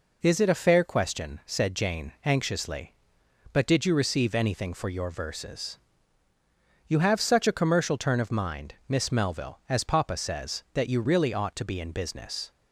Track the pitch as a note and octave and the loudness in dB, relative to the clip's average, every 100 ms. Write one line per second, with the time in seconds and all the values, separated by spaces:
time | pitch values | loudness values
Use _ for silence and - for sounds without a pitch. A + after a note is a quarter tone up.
0 | _ _ E3+ E3+ G3+ E3+ - F3 E3+ A#2+ | _ _ 2 4 4 4 6 6 4 0
1 | F2 - D2+ D2 - - G2+ F#2 G2 E2 | 0 -4 -8 -10 -8 -2 -2 0 -2 -2
2 | D2 - D3 C#3 - G2+ - D2 - _ | -8 -6 0 0 0 -6 -6 -8 -10 _
3 | _ _ _ _ - C#3+ - E3 F#3+ D#3 | _ _ _ _ -2 -2 2 2 4 2
4 | B2+ C#3+ A#2 A2+ A2+ F#2 F#2 F2+ G2+ F#2 | 2 2 2 2 0 -2 -6 -4 -6 -4
5 | F2+ F2 D#2+ - - - - - _ _ | -6 -6 -8 -8 -12 -12 -12 -14 _ _
6 | _ _ _ _ _ _ _ _ _ D#3 | _ _ _ _ _ _ _ _ _ 2
7 | F#3 G#3+ - A#3 G#3+ - E3 E3+ - C#3+ | 4 2 4 4 4 2 2 2 2 -2
8 | D3 B2 A#2 A2 F#2 D2 D2 - - C3 | 2 0 0 -2 -2 -6 -12 -18 -4 -2
9 | - A#2+ F#2+ E2 C2+ - _ B2+ - D#3+ | 0 0 0 -4 -10 -14 _ -2 2 0
10 | - F2+ - D2+ C2+ - _ - B2 B2 | 0 -4 -4 -6 -6 -10 _ -4 -2 0
11 | A2+ F3+ C#3 G#2 G2+ - G2 F#2 E2 D#2+ | 2 2 2 -2 -4 -6 -6 -6 -6 -6
12 | F2 - A1 - - _ _ | -6 -8 -10 -10 -10 _ _